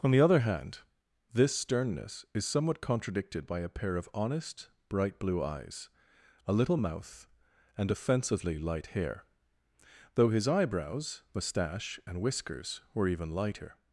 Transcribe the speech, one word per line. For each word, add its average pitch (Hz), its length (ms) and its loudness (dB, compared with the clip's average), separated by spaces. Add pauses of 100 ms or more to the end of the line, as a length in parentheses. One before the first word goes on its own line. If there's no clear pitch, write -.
On 135 60 6
the 131 120 8
other 170 180 8
hand 95 400 -2 (520)
this 127 240 4
sternness - 760 -4
is 101 120 -2
somewhat 156 360 0
contradicted 98 680 -2
by 87 140 -4
a 87 100 -4
pair 92 280 -4
of 87 180 -4
honest, 123 540 -4 (180)
bright 98 320 0
blue 92 240 0
eyes, 73 460 -8 (580)
a 95 60 2
little 127 240 4
mouth, 87 500 -6 (500)
and 98 140 0
offensively 104 680 0
light 80 300 -4
hair, 78 380 -4 (920)
though 120 140 8
his 110 180 2
eyebrows, 131 760 -2 (120)
moustache, 92 720 -4
and 90 140 -6
whiskers - 580 -4 (140)
were 98 160 2
even 82 220 -2
lighter. 101 460 -4 (160)